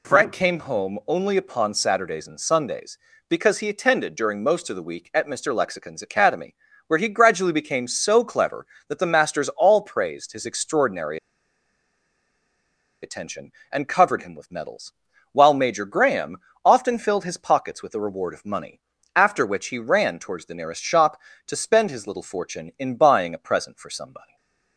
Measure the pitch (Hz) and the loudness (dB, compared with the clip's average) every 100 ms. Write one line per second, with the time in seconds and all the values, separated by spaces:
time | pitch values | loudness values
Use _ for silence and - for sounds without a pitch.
0 | - 190 208 - 185 170 139 110 95 104 | 4 4 4 0 -2 -2 -4 -4 -4 -6
1 | - 170 196 196 - 123 107 104 127 98 | -4 -2 0 -2 -2 -2 -2 0 0 0
2 | 87 80 78 78 - 160 127 69 - - | -2 -8 -10 -12 -2 0 0 -8 -12 -20
3 | _ _ _ 165 220 190 208 202 254 240 | _ _ _ 2 2 2 -4 0 2 2
4 | 92 78 110 101 117 170 - 95 82 85 | -2 -2 -4 -2 -2 -2 -4 -8 -8 -12
5 | _ 151 147 127 151 110 85 - - 80 | _ -4 -4 -6 -4 -2 -2 -6 -14 -16
6 | - - 196 101 - _ _ _ _ 156 | -6 2 4 2 -12 _ _ _ _ 0
7 | 220 202 226 175 185 151 147 135 123 - | 0 4 4 6 0 0 -2 -4 -4 -4
8 | - 226 233 123 87 - - - _ 147 | 4 2 4 0 0 -2 -18 -20 _ -4
9 | 175 160 151 151 139 - 175 208 - - | 2 2 2 -2 -4 4 6 6 2 -4
10 | 90 71 - - 117 - - 156 131 90 | -4 -6 -14 -10 -10 -8 -2 0 0 -2
11 | 76 78 _ _ _ _ _ _ _ _ | -6 -8 _ _ _ _ _ _ _ _
12 | _ _ _ _ _ _ _ _ _ _ | _ _ _ _ _ _ _ _ _ _
13 | - - 82 - 69 _ _ 139 135 - | -14 -12 -12 -14 -16 _ _ -6 -4 4
14 | 175 117 92 76 - 85 71 53 - _ | 4 4 -6 -18 -12 -10 -10 -14 -20 _
15 | _ _ _ 127 143 139 127 101 101 170 | _ _ _ 6 6 6 0 -2 -6 2
16 | 262 107 76 90 _ _ 175 240 254 233 | 2 2 -6 -12 _ _ 4 4 2 -2
17 | - 208 175 170 - 147 - - 98 110 | 0 -2 -2 -10 0 0 0 -14 -8 -6
18 | 104 95 90 76 101 98 73 _ _ _ | -4 -4 -6 -8 -8 -8 -8 _ _ _
19 | _ 175 208 - 110 98 - 123 117 196 | _ 4 4 2 -2 -2 -4 -10 0 0
20 | 147 85 - 87 - 85 80 82 - 170 | 0 -4 -10 -12 -10 -12 -10 -10 0 4
21 | 151 - - _ - - - 220 208 127 | 4 0 -20 _ -12 -10 2 2 2 -6
22 | 104 90 - 92 85 87 80 _ 131 120 | -10 -12 -8 -8 -8 -10 -14 _ -8 4
23 | 151 117 87 82 - 95 - - 73 - | 6 6 0 -8 -2 -2 -2 -16 -16 -14
24 | 67 - _ _ _ _ _ | -14 -18 _ _ _ _ _